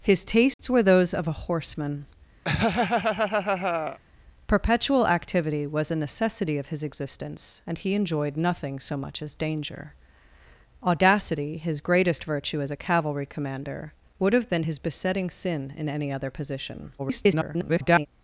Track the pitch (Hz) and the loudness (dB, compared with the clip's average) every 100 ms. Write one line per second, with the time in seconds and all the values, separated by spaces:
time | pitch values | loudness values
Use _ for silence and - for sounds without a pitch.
0 | - 185 - 226 262 - - 247 190 185 | 4 4 4 4 4 2 2 4 8 8
1 | 175 - 165 151 - 170 - - 147 143 | 6 0 -2 -4 -2 -2 -2 -4 -4 -6
2 | 143 - - - - - 220 185 190 226 | -10 -20 -20 -8 -2 2 2 2 2 2
3 | 208 202 208 208 190 190 185 165 151 - | 0 0 0 0 0 0 0 -2 -4 -8
4 | _ - - - - 202 - 233 - 269 | _ -20 -20 -20 0 2 4 2 2 2
5 | 226 175 - 180 156 147 143 151 151 160 | 4 2 2 0 0 -2 -2 -2 0 -2
6 | 147 - 226 - 170 147 139 147 151 - | -2 -2 -2 -2 -2 -2 -4 -6 -6 -6
7 | 139 - 147 156 - - - 165 190 202 | -8 -6 -8 -6 -8 -8 -10 -6 -2 0
8 | 185 156 147 143 175 175 139 135 - 143 | 0 0 0 0 0 0 -6 -6 -4 -4
9 | 139 - 151 - 156 156 147 - 147 - | -6 -8 -10 -6 -4 -4 -6 -10 -16 -18
10 | _ _ _ - - - _ _ 196 170 | _ _ _ -20 -20 -20 _ _ 0 4
11 | 185 202 - 147 147 160 165 147 - 180 | 6 4 0 -4 -4 -6 -6 -4 2 4
12 | 180 156 - 147 - 151 143 143 - 170 | 4 0 -2 -4 -2 -4 -4 -6 0 0
13 | 156 143 143 - 139 135 143 139 151 _ | 2 -4 -6 -6 -6 -6 -8 -10 -12 _
14 | _ _ 190 247 226 165 160 151 165 - | _ _ 2 2 2 -2 -2 -4 -6 -4
15 | 185 190 180 - 185 156 135 143 151 147 | -2 -2 -4 -4 -4 -2 -6 -6 -4 -2
16 | 143 135 135 - 139 135 - 123 147 - | -4 -4 -6 -6 -6 -6 -8 -10 -14 -8
17 | 143 - 202 156 - 160 180 170 - 170 | -4 2 4 4 0 -4 0 0 4 4
18 | 147 _ | 2 _